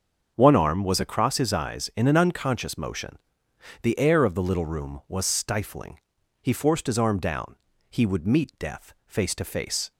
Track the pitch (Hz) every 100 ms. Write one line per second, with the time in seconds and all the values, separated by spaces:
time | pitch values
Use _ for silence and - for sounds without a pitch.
0 | _ _ _ - 135 127 78 87 95 92
1 | - - 117 - 117 98 65 58 - -
2 | 123 156 180 - 139 117 - - 78 -
3 | - - _ _ _ _ - - 120 -
4 | 143 165 117 87 92 90 78 80 69 69
5 | _ 92 - - - 104 - 69 50 -
6 | _ _ _ _ - 117 147 160 - 117
7 | 113 101 85 69 57 - _ _ _ -
8 | 110 92 87 143 147 _ 80 - - _
9 | _ - 90 - 95 - 57 - -